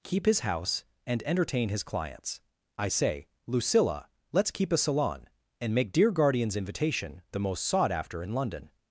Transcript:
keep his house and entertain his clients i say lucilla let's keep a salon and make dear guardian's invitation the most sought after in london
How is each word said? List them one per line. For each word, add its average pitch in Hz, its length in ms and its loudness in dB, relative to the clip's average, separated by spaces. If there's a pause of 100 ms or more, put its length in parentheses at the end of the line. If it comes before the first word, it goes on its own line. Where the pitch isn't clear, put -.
keep 185 220 -2
his 214 160 6
house 87 420 -2 (220)
and 123 180 -2
entertain 135 460 0
his 101 140 -2
clients - 580 -6 (360)
i 104 100 -2
say 90 400 0 (200)
lucilla 117 600 2 (220)
let's 185 200 2
keep 185 220 -2
a 160 40 2
salon 139 520 0 (300)
and 113 160 -2
make 123 160 2
dear 208 200 4
guardian's 127 460 2
invitation 95 640 -4 (100)
the 101 80 -2
most 98 240 0
sought 170 280 2
after 85 320 -4
in 95 100 -6
london 92 380 -4 (180)